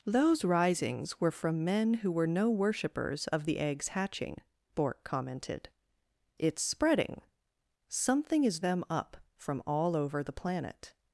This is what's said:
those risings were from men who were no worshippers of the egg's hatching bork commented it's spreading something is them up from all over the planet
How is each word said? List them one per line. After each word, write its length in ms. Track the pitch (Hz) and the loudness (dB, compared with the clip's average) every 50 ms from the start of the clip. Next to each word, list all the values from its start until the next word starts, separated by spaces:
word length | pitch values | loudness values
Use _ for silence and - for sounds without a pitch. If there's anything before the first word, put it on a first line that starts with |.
| _ | _
those 380 | 208 208 254 294 330 330 302 - | 2 4 6 6 6 4 4 4
risings 760 | 180 175 170 175 180 180 - 147 113 123 120 - - - _ | 4 4 6 6 4 2 2 0 -2 -2 -4 -6 -8 -2 _
were 100 | 175 165 | 0 0
from 340 | - - - 165 160 160 160 | 2 0 -2 0 0 0 0
men 300 | 175 196 214 220 226 233 | 0 0 2 2 2 0
who 160 | 226 214 190 | 2 0 0
were 160 | 165 165 165 | 2 2 2
no 220 | 160 170 185 214 233 | 2 2 2 2 2
worshippers 760 | 226 196 196 208 214 - - - _ - - - 139 147 - | 2 2 0 0 0 -2 -6 -6 _ -4 -4 -4 -4 -4 -4
of 180 | - - 156 151 | -2 -2 -2 0
the 140 | 160 151 - | -2 -2 0
egg's 300 | 151 147 143 143 - - | 0 -2 -2 -4 -6 -6
hatching 480 | - 190 190 196 - - 127 - - - - _ _ _ _ _ _ | -4 -4 -4 -4 -6 -8 -8 -8 -8 -12 -16 _ _ _ _ _ _
bork 300 | - 151 131 - _ _ | 0 0 0 -2 _ _
commented 680 | - - 135 131 131 127 127 - - 92 - - - _ _ _ _ _ _ _ _ _ _ _ _ _ _ | -6 -6 -6 -4 -6 -10 -10 -8 -8 -8 -8 -10 -18 _ _ _ _ _ _ _ _ _ _ _ _ _ _
it's 240 | - 160 156 - - | 0 0 0 0 -4
spreading 580 | - - - 302 320 311 208 - - - - - _ _ _ _ _ _ _ _ _ _ _ _ | -4 -2 0 2 4 4 4 2 -2 -4 -12 -14 _ _ _ _ _ _ _ _ _ _ _ _
something 560 | _ - - - - 262 285 302 - 320 302 285 | _ -4 -2 0 2 2 0 2 0 2 2 4
is 160 | 226 170 160 | 2 2 0
them 240 | 185 180 180 180 - _ | 0 0 0 0 -2 _
up 300 | 165 147 - _ - - - _ _ | -4 -4 -4 _ -14 -20 -20 _ _
from 260 | _ - - 143 131 - | _ -6 -4 -4 -4 -2
all 280 | - 147 151 165 175 170 | -2 0 0 0 2 2
over 280 | 156 143 143 143 147 | 0 0 0 -2 -4
the 100 | 139 143 | -4 -4
planet 600 | - - - 180 185 175 139 - - _ - - _ _ _ _ | -8 -6 -4 -4 -4 -2 -4 -6 -10 _ -20 -20 _ _ _ _